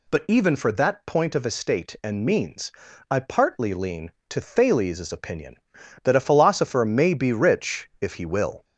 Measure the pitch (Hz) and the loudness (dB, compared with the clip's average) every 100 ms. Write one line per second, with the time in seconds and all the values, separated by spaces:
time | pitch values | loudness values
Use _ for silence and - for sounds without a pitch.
0 | _ - - 233 185 143 120 101 156 - | _ -4 2 2 4 2 0 2 0 -2
1 | - 165 165 147 120 - - 104 82 - | -4 -2 0 -2 -4 -6 -2 -2 -4 -10
2 | 107 104 117 208 85 - - _ - - | -6 -4 0 0 -2 -10 -16 _ -20 -20
3 | _ 135 131 - 294 - 110 90 95 82 | _ -4 -2 0 0 0 -4 -4 -6 -6
4 | 82 _ _ - - - 254 151 92 85 | -12 _ _ -8 -2 2 4 2 0 -4
5 | 85 85 - 85 67 - _ - - - | -10 -10 -10 -10 -12 -20 _ -20 -20 -4
6 | - 127 - 147 170 202 151 131 110 113 | 2 2 4 6 6 4 -2 0 0 2
7 | 175 151 135 110 165 104 - - - _ | 2 2 -2 2 2 2 -2 -10 -12 _
8 | 95 - 85 95 82 - _ | -8 -6 -4 -2 -2 -6 _